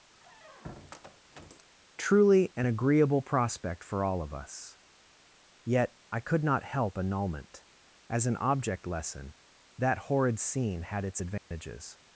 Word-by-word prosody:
Truly 200 -2 +6
an 125 +1 0
agreeable 140 +4 +4
prospect 115 -9 -2
for 100 -1 -3
all 95 -2 -1
of 75 -2 -10
us! 65 -1 -12 0.9
Yet, 120 +1 +1
I 115 - -2
could 165 +6 0
not 135 -4 +2
help 120 -8 -3
annulment, 95 -6 -5 0.5
as 115 +1 +1
an 115 - 0
object 130 -6 -1
lesson 80 -5 -7 0.4
that 130 +1 +2
horrid 130 -5 +1
scene 105 -11 -2
had 100 +3 -6
its 95 0 -4
advantages. 90 -3 -10
115 Hz, 120 wpm, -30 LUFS, 95-130 Hz, 0.9 s, Truly